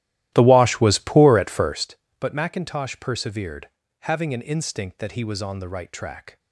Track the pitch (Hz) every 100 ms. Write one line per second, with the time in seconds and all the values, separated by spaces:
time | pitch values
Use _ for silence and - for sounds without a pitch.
0 | _ _ _ - 120 127 120 - 107 -
1 | - 151 151 110 87 - 80 - - _
2 | _ _ 131 143 170 190 165 151 135 -
3 | - 117 120 107 90 73 - _ _ _
4 | - 160 165 120 135 156 - - 95 _
5 | 107 - 110 101 101 98 90 92 85 -
6 | 82 67 - _ _